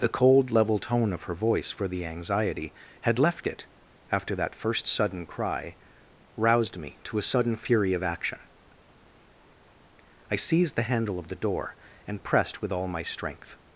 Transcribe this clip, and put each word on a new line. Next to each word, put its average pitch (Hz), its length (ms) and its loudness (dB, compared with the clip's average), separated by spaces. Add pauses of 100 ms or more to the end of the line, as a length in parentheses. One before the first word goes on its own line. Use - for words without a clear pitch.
The - 180 -2
cold, 131 300 8
level 110 300 4
tone 113 340 0
of 82 100 -6
her 87 120 -4
voice 98 340 0
for - 180 -4
the 90 200 -4
anxiety 85 680 -2 (280)
had 117 180 2
left 160 260 2
it - 220 -6 (440)
after 98 240 0
that 90 200 -2
first - 320 -2
sudden 92 400 -2
cry 85 480 -4 (600)
roused 113 400 2
me 76 280 -12
to - 160 -4
a 101 100 0
sudden 120 260 2
fury 107 380 2
of 87 80 0
action. - 380 -4 (1900)
I 107 60 0
seized 165 400 0
the 117 160 -2
handle 110 260 0
of 87 120 -8
the - 120 -8
door 92 360 -2 (320)
and 104 160 -8
pressed - 360 0
with 98 120 -4
all 92 160 -2
my 82 140 -4
strength. - 540 -10 (180)